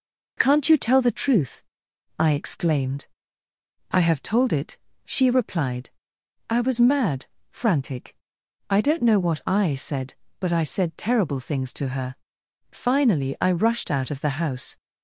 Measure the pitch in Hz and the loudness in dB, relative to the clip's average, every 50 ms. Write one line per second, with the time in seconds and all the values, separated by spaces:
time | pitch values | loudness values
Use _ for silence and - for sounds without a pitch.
0 | _ _ _ _ _ _ _ - - 247 285 302 - - 320 - - - 254 269 | _ _ _ _ _ _ _ -2 2 2 4 2 4 4 2 2 4 2 2 4
1 | 240 247 - - - 277 269 185 135 - - - _ _ _ _ _ _ _ _ | 4 2 -2 0 0 2 2 2 2 0 -8 -20 _ _ _ _ _ _ _ _
2 | _ _ _ - 170 156 147 139 - - - - - 165 156 143 131 131 135 143 | _ _ _ 0 0 2 2 0 -2 -4 -4 -2 -2 0 0 0 -2 -2 -4 -6
3 | - _ _ _ _ _ _ _ _ _ _ _ _ _ _ _ _ _ - 185 | -10 _ _ _ _ _ _ _ _ _ _ _ _ _ _ _ _ _ 0 2
4 | 170 170 160 143 - - 202 240 262 233 175 139 - - - _ _ _ _ _ | 2 2 0 -2 -2 -2 0 0 2 2 0 -2 -2 -6 -14 _ _ _ _ _
5 | _ - - - 262 254 240 262 233 - - 175 139 127 123 123 123 - _ _ | _ -8 -2 0 2 2 2 0 -2 0 -2 -2 -2 -2 -4 -6 -10 -12 _ _
6 | _ _ _ _ _ _ _ _ _ - 226 240 226 262 247 - 240 247 285 285 | _ _ _ _ _ _ _ _ _ -4 -2 0 0 0 2 2 2 4 4 2
7 | 247 170 139 131 - _ _ _ _ _ _ - - 220 170 139 127 - 131 - | 0 0 -2 -4 -6 _ _ _ _ _ _ -2 0 2 2 2 0 -4 -8 -10
8 | _ - _ _ _ _ _ _ _ _ _ _ _ _ 202 202 208 277 320 330 | _ -14 _ _ _ _ _ _ _ _ _ _ _ _ 0 0 2 0 0 2
9 | - 233 214 202 175 170 160 - _ 180 185 208 202 160 139 139 - - 151 135 | 2 2 2 2 2 0 -2 -2 _ -2 0 0 0 0 0 -2 -2 -2 -2 -4
10 | 131 135 - _ - - _ _ - 170 175 165 160 - - - 185 165 _ - | -4 -8 -12 _ -20 -20 _ _ -4 -2 0 0 0 0 0 -2 -2 -2 _ -6
11 | - 208 254 233 185 135 143 135 - - 147 135 131 127 - - 143 131 127 135 | -4 -2 0 0 0 0 -2 -6 -4 -4 -4 -2 -2 -4 -4 -4 -6 -4 -4 -4
12 | 127 127 131 _ _ _ _ _ _ _ _ _ _ _ - - - 247 262 285 | -6 -6 -8 _ _ _ _ _ _ _ _ _ _ _ -20 -4 -2 0 2 4
13 | 294 240 180 143 135 131 139 _ - 185 180 165 208 233 233 - - - 156 135 | 4 2 2 2 0 -2 -2 _ 0 0 0 2 0 0 0 -2 -4 -2 -2 -2
14 | 131 - 143 135 - 143 131 147 170 147 127 127 - - - _ _ _ _ _ | -2 -4 -6 -4 -2 -4 -2 -2 -2 -2 -2 -4 -6 -8 -10 _ _ _ _ _